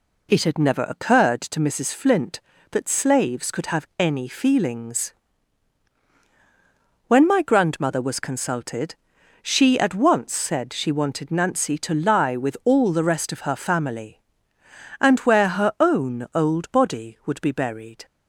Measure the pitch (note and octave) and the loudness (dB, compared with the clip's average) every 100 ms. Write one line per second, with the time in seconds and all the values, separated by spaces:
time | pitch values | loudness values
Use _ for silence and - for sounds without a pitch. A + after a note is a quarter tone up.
0 | _ _ _ G3 E3+ D3+ D3 B2+ A#2+ - | _ _ _ 2 2 2 0 0 -4 -8
1 | - B3+ E3 A#2+ - D#3+ D3+ - C3+ - | 2 4 4 0 -6 -2 -2 -2 -8 -2
2 | C4+ G#3+ A2 - _ _ _ G#2+ - - | 0 2 0 -10 _ _ _ -6 -4 -2
3 | C4+ C#4 D3 B2+ - - - D#3+ - - | 2 2 2 -4 -6 -8 -4 -6 -6 -2
4 | F3 C#3 B2+ - C4 C#4 D3 A#2 A#2 A#2 | -2 0 -6 -2 0 2 0 -4 -8 -8
5 | - _ _ _ _ _ _ _ _ _ | -10 _ _ _ _ _ _ _ _ _
6 | _ _ _ _ _ _ _ _ _ _ | _ _ _ _ _ _ _ _ _ _
7 | _ B3 E4 G4 D#4 G#3+ E3+ - C3+ C3 | _ 6 6 4 4 2 2 -2 -4 -2
8 | C3 - - B2+ - B2 - A#2+ - - | -4 -6 -8 -6 -6 -6 -6 -8 -8 -10
9 | _ _ _ _ - - C4 B3+ G3 F#3+ | _ _ _ _ -6 2 4 4 0 2
10 | D4+ C#4 - - - D3 B2 - - D3 | 2 2 -2 -8 -4 -4 -6 -6 -4 -2
11 | C#3+ - C#3 E3 F3+ - - D3 - D#3 | -2 -4 -6 -2 -2 -2 -4 -4 -2 -2
12 | F3+ G#3 C#3 B2+ C3+ - - C#4 A#3 E3 | 2 2 0 -2 -4 -2 2 4 4 2
13 | D#3+ D#3+ - D#3 D3+ C3 - E3+ C#3+ A2+ | 0 -2 -4 -8 -6 -6 -2 -2 -2 -6
14 | G#2+ _ _ _ _ _ _ - - - | -12 _ _ _ _ _ _ -20 -20 0
15 | C4+ B3+ A#3+ G#3+ G3 F3+ G#3 - E4 B3+ | 4 4 4 4 4 2 -2 2 2 2
16 | C3 A#2+ B2 E3 D#3 D#3+ E3 F3 B3+ A#2 | -2 -6 -4 0 0 0 0 0 0 -2
17 | A2+ - - C#3 D3+ C3 B2+ A2 A2+ A2+ | -12 -12 -8 -4 -2 -2 -4 -6 -14 -20
18 | - _ | -20 _